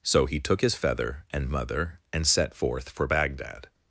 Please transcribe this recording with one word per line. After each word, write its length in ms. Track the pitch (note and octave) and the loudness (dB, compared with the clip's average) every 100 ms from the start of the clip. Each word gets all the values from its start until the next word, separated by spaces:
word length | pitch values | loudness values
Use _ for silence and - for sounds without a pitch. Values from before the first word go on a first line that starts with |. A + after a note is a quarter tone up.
So 220 | - - | 4 4
he 140 | C2+ D2+ | 4 -2
took 220 | - F#2+ | 0 2
his 140 | B2 | 2
feather 500 | - - B1 A#1+ C#2+ - | 2 -2 0 -4 -6 -6
and 180 | D2 C2 | -4 -2
mother 500 | C#2 A#1 C2 E2+ - _ | -2 -2 -2 -4 -8 _
and 140 | D#2+ | 0
set 280 | D2+ - D2 | 2 2 0
forth 360 | - B1+ B1 - | 0 -2 -2 -6
for 180 | - C#2+ | -4 0
Baghdad. 600 | D2+ D2+ C2 A#1 G1+ - _ _ | 2 0 -4 -10 -12 -18 _ _